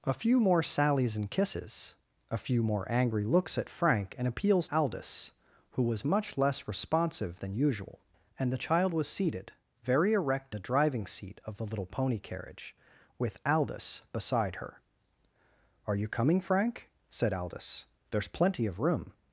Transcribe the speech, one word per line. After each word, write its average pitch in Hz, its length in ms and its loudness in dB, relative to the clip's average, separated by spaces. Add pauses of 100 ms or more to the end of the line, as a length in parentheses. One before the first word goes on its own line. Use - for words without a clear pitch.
A - 120 0
few 247 240 2
more 185 240 4
sallies 139 520 2
and 104 140 -2
kisses, - 640 -2 (380)
a 113 60 -2
few 120 260 0
more 107 280 0
angry 117 320 2
looks 165 320 2
at - 140 -2
Frank 113 480 0
and 127 100 -2
appeals 185 480 2
Aldous, 120 540 0 (440)
who 131 100 0
was 117 200 0
much 180 360 0
less 135 280 0
responsive 110 720 -2
than 98 140 -6
usual, 113 460 -2 (400)
and 127 120 0
the 131 60 -2
child 170 380 0
was 156 120 0
seated, 113 440 -2 (320)
very 160 300 2
erect 135 420 -2
the 98 140 -8
driving 131 380 2
seat - 400 -6
of 104 140 -10
the 110 80 -4
little 101 180 -4
pony 131 340 0
carriage, - 560 -12 (440)
with 117 260 -2
Aldous - 560 0 (100)
beside 113 440 0
her. - 260 -12 (1040)
"Are 104 100 2
you 104 120 0
coming, 156 320 2
Frank?" 202 480 0 (220)
said 110 200 2
Aldous; - 540 -4 (240)
"there's 107 200 -2
plenty 180 360 2
of 92 140 -2
room." 110 340 0 (200)